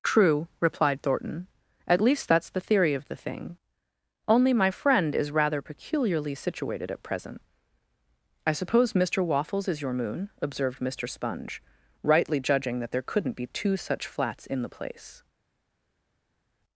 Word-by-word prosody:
'True,' 165 -7 +5
replied 150 -4 +2
Thornton; 155 +5 -2 0.4
'at 175 +2 +5
least 260 +6 +3
that's 165 0 +4
the 185 - -3
theory 180 -7 +3
of 140 +1 -7
the - - -7
thing; 175 +1 -9 0.7
only 245 +4 +6
my 190 -6 +4
friend 190 - +3
is 145 - 0
rather 150 -1 +2
peculiarly 155 - -2
situated 140 - -5
at - - -7
present.' - - -7 1.0
'I 155 - +4
suppose 235 +9 +2
Mister 185 0 +2
Waffles 175 +5 -1
is 155 -5 -2
your 130 -2 -3
moon?' 125 - -4
observed 135 -2 -3
Mister 130 +1 -3
Sponge, - - -6 0.4
rightly 155 -1 +4
judging 130 -2 0
that 120 -1 -7
there 130 0 -1
couldn't 205 +7 -2
be 125 0 -6
two 200 -2 -1
such 190 - -4
flats - - -4
in 130 -2 -3
the - - -7
place. - - -11
160 Hz, 150 wpm, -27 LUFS, 140-190 Hz, 1.0 s, only